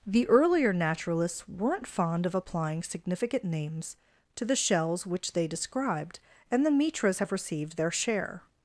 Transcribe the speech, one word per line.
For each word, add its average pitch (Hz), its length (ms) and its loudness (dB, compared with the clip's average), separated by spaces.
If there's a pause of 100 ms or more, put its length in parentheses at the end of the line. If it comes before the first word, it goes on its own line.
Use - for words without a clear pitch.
The 220 220 4
earlier 285 460 6
naturalists 170 720 -2
weren't 247 380 -2
fond 170 400 -2
of 175 80 0
applying 165 500 -4
significant 185 600 -4
names 160 540 -6 (380)
to 240 100 -4
the 254 100 2
shells 170 500 0
which 180 280 -6
they 170 140 0
described 165 720 -6 (300)
and 254 140 4
the 311 60 4
Mitras 285 500 2
have 190 140 -2
received 160 440 -6
their 160 160 0
share. - 520 -4 (200)